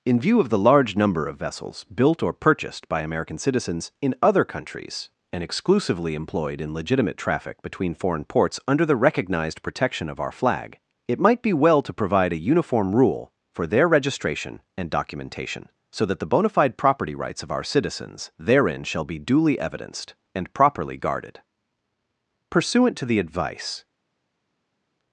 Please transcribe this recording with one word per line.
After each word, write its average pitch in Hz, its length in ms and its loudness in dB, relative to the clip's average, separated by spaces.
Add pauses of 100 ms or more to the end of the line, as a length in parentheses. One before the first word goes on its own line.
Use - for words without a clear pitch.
In 123 160 2
view 208 200 4
of 143 100 2
the 110 80 2
large 117 380 6
number 92 320 2
of 73 100 -10
vessels - 480 -10
built 135 380 2
or 85 100 -2
purchased - 560 0
by 82 120 -2
American 80 360 -6
citizens 98 540 -2 (100)
in 131 180 0
other 190 240 4
countries - 680 -10 (220)
and 87 100 -6
exclusively 85 720 0
employed 78 460 -4
in 76 120 -6
legitimate 85 440 0
traffic - 440 -4
between 90 320 -4
foreign 80 300 -2
ports - 420 0
under 147 200 2
the 151 100 2
recognized 90 680 -2
protection 87 460 -4
of 69 100 -10
our 69 140 -6
flag, 76 480 -4 (300)
it 120 100 -2
might 220 220 4
be 214 100 0
well 151 300 4
to - 100 -10
provide 92 400 2
a 82 80 -4
uniform 110 560 0
rule 78 380 2 (180)
for 87 160 -4
their 139 220 4
registration 104 720 -2 (160)
and 85 120 -6
documentation, 67 760 -6 (240)
so 113 140 0
that 92 140 -2
the - 60 -4
bona 170 220 2
fide 147 300 2
property 98 380 0
rights 67 280 -8
of 76 80 -10
our 71 120 -4
citizens 76 760 -4
therein 85 460 2
shall 80 200 -6
be 78 140 -6
duly 139 400 2
evidenced - 560 -8 (220)
and 92 180 -6
properly 87 420 0
guarded. 67 440 -6 (1120)
Pursuant 240 440 4
to 135 100 -6
the 117 120 2
advice 80 680 -4 (1300)